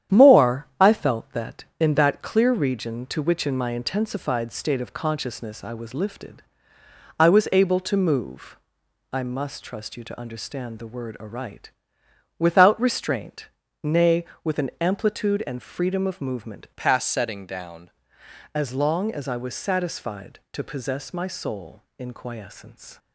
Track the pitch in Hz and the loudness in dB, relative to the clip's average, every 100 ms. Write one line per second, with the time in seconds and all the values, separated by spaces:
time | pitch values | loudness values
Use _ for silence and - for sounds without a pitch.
0 | _ 202 277 185 123 131 - _ 196 220 | _ 10 10 10 8 0 -8 _ 4 6
1 | 139 113 - 120 110 - - _ 156 147 | 0 0 -4 -8 -8 -12 -20 _ 2 4
2 | 143 - - 214 240 233 139 123 117 117 | 2 0 -2 2 2 2 0 -2 -6 -8
3 | 127 - 147 170 143 131 123 120 123 202 | -6 -2 0 0 -2 -2 -2 -4 -4 -4
4 | 220 185 - 123 120 - - 131 123 - | -2 -4 -2 -2 -4 -6 -4 -2 -4 -4
5 | 156 151 127 - 110 110 104 113 113 127 | -4 -2 -6 -8 -10 -10 -10 -10 -8 -4
6 | 202 - - - _ _ _ _ - - | -4 -6 -16 -16 _ _ _ _ -20 -20
7 | - - 165 202 208 190 185 185 - 196 | -20 4 6 6 4 2 2 0 0 0
8 | 185 139 73 65 - - _ _ _ _ | 2 0 -2 -14 -18 -20 _ _ _ _
9 | _ 131 127 127 143 - - 113 - - | _ -6 -4 -6 -8 -10 -14 -12 -12 -14
10 | 113 - 120 113 - 139 123 113 113 123 | -12 -12 -10 -10 -10 -8 -8 -10 -10 -8
11 | 117 107 107 117 120 - - _ _ _ | -10 -10 -10 -8 -10 -12 -20 _ _ _
12 | _ _ _ _ 170 175 190 - 240 - | _ _ _ _ 4 8 8 6 0 -2
13 | - 120 107 - - _ _ _ 147 165 | -4 -4 -6 -18 -20 _ _ _ 0 4
14 | 170 170 170 - 160 151 135 _ 170 202 | 4 2 -2 -8 -4 -2 -4 _ -2 2
15 | 214 - 208 202 170 123 - - 180 190 | -2 0 -2 0 -4 -8 -10 -4 -2 0
16 | 190 185 131 127 110 98 - - 151 127 | -2 -4 -6 -6 -8 -14 -18 -2 0 2
17 | - 135 117 101 92 92 87 85 87 _ | 0 -2 -4 -6 -10 -10 -10 -14 -18 _
18 | _ _ - - - 147 135 131 147 165 | _ _ -20 -20 -6 -4 -2 0 0 0
19 | 214 147 135 123 123 - - 185 175 - | -2 -4 -6 -6 -6 -6 -2 -2 -2 -6
20 | - 101 98 - _ - - 139 123 135 | -8 -8 -14 -20 _ -12 -8 -6 -6 -6
21 | - 175 180 - 139 104 82 - _ - | -6 -8 -8 -6 -6 -6 -10 -18 _ -12
22 | 127 120 120 117 101 - 110 113 - - | -12 -10 -10 -10 -12 -18 -20 -20 -20 -20
23 | _ | _